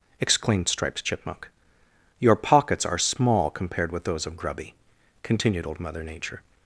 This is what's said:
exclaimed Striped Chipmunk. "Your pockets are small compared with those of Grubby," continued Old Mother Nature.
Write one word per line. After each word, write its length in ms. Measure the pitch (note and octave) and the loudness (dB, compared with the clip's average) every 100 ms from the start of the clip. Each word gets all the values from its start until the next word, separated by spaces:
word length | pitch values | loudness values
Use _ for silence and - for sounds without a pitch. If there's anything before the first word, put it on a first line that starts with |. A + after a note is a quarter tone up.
| _ _ | _ _
exclaimed 480 | B2 - - G2+ E2+ | 0 0 2 0 0
Striped 360 | - C#2+ - | -2 -4 -4
Chipmunk. 460 | - - - F2 - _ _ _ _ _ _ _ | -6 -6 -8 -12 -16 _ _ _ _ _ _ _
"Your 160 | A#2+ | 4
pockets 500 | G#2+ - D3 - E2+ | 4 6 6 6 -2
are 120 | - E2+ | -2 0
small 520 | - - B2 G#2+ D2+ | -2 2 2 4 0
compared 420 | - F2 - E2+ | -4 -6 -2 -4
with 140 | F2 | -4
those 200 | F#2+ D#2+ | -4 -4
of 120 | D#2 E2+ | -6 -8
Grubby," 380 | D#2+ - - _ _ _ _ _ | -8 -8 -12 _ _ _ _ _
continued 420 | - A2+ A#2+ F2+ | -2 2 2 0
Old 140 | D#2+ D#2 | -6 -8
Mother 240 | E2+ D#2+ | -8 -8
Nature. 380 | D#2+ D#2 - - _ _ | -10 -10 -10 -12 _ _